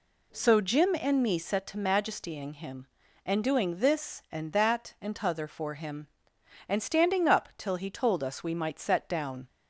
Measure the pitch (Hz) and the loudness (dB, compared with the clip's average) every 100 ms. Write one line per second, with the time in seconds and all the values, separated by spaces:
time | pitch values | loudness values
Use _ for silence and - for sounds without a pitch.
0 | _ _ _ - - 214 185 247 381 359 | _ _ _ -2 4 4 4 2 4 2
1 | 285 277 240 170 - 190 - 208 196 196 | 0 2 2 0 0 -4 -4 -4 2 2
2 | 208 208 - 151 143 147 151 131 131 _ | 0 -8 -8 -8 -8 -8 -10 -10 -14 _
3 | _ _ - 202 220 277 185 170 254 302 | _ _ -2 0 2 2 0 2 2 2
4 | - - _ 160 160 202 220 233 - _ | -2 -14 _ -8 -2 2 2 0 -6 _
5 | 202 208 196 160 156 - 151 147 156 147 | -8 -2 -2 -2 -6 -4 -6 -6 -8 -8
6 | 151 _ _ _ _ - - 208 - 320 | -12 _ _ _ _ -20 -4 -4 0 2
7 | 339 370 330 170 - - 208 180 190 - | 4 4 4 4 2 -8 -4 -4 -4 0
8 | 247 175 135 - 165 170 160 - - 180 | 0 2 -2 -6 -6 -4 -4 -6 -2 -2
9 | _ 165 143 131 131 _ | _ -4 -4 -8 -14 _